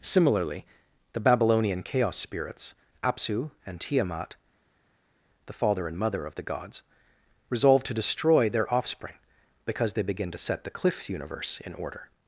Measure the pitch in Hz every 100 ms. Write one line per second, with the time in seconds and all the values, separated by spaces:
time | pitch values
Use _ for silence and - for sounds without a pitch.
0 | - 185 160 104 82 82 - _ _ _
1 | _ 113 107 123 113 113 110 92 - 131
2 | 104 - - 87 73 - - - _ _
3 | 127 - - 107 147 _ - 87 - 139
4 | 95 82 - - _ _ _ _ _ _
5 | _ _ _ _ - - 113 95 82 85
6 | 110 98 76 - - 76 80 - _ _
7 | _ _ _ _ _ 120 135 135 - 113
8 | - - 160 156 113 110 - 123 - -
9 | - - _ _ _ _ - - 113 107
10 | 98 95 90 85 - 87 - - 185 -
11 | - 87 73 76 - - - 82 78 -
12 | - _